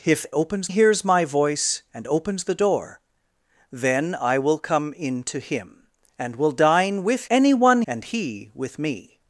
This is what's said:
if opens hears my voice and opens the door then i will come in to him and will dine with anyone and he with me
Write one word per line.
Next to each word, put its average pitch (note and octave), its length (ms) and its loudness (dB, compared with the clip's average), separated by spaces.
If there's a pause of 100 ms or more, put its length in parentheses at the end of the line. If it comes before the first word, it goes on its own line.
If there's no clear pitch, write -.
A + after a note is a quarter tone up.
if D#3 300 2
opens G3 360 -2
hears G#3 400 2
my F3+ 180 4
voice D3 600 -2 (100)
and A#2 140 -12
opens E3+ 360 -2
the F#3 120 -2
door D#3+ 440 -2 (720)
then C3+ 480 -2
i C3 200 2
will D3+ 180 2
come D3+ 360 -2
in C3 300 -6
to - 140 -8
him A2+ 460 -8 (340)
and B2 160 -8
will D3 160 0
dine F3 540 2
with A#3+ 260 -2
anyone B3+ 560 4
and - 180 -8
he A2 500 -6
with C3 240 -8
me D3 400 -8 (120)